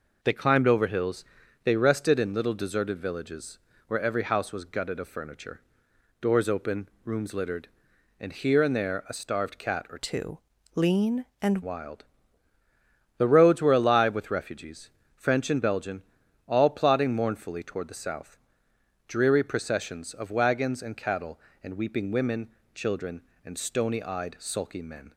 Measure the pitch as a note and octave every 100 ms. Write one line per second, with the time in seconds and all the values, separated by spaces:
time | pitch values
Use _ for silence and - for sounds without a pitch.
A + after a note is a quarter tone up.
0 | _ _ - A2 C#3 C3+ B2 A#2 G#2+ G2
1 | F#2 F2+ - _ _ _ - A2+ C3 C#3
2 | - C3+ G#2 G#2 A#2 G#2 G2+ G#2 G2+ F#2
3 | F#2 E2+ D#2 D#2+ - - _ _ _ A2
4 | A2+ A#2 G#2+ G#2+ F#2+ G2+ F2 G#2 F#2 F2+
5 | F2 - D2+ D2 - - _ _ _ _
6 | _ _ A#2 A#2 G#2+ G2+ A2 G2+ G2 _
7 | - A2 G#2 G2 F2+ F2 - _ _ _
8 | _ _ G2 - C3+ C#3 D3+ B2 F#2+ F#2+
9 | - - - G2+ G2 - - F2+ - F2
10 | - - - - _ _ _ - E3+ F#3+
11 | G#3+ A#3+ B3+ _ G3+ G3 F3+ F2 D2 D2+
12 | - _ _ _ _ _ _ _ _ _
13 | _ _ A#2+ D3+ E3+ E3 D3+ C3 A#2 A#2
14 | A2+ G#2+ - F#2+ - D#2+ D#2+ D#2+ - _
15 | _ _ - C3 B2+ D3 A2+ G2 G2 F#2+
16 | _ _ _ _ - A#2+ D3 D3 D3 C3+
17 | C#3 A#2 A2+ G#2 - E2+ E2+ F#2 D#2+ -
18 | F2+ D#2 - _ _ _ _ _ _ _
19 | _ A2+ B2+ C#3 C#3 A#2 - G#2+ - E2+
20 | E2 - G#2 G#2+ A#2+ A#2+ C3 B2 A#2+ A2
21 | - F#2 E2+ D#2 _ _ F#2+ F#2+ A2 A2+
22 | G2 A#2+ B2+ A2+ A2+ _ _ - A2+ F#2+
23 | F2+ E2+ _ _ E2+ F2 - B2 A2+ A2+
24 | F#2+ F#2 F2+ - - G#2+ E2+ F#2+ E2 D2+
25 | C#2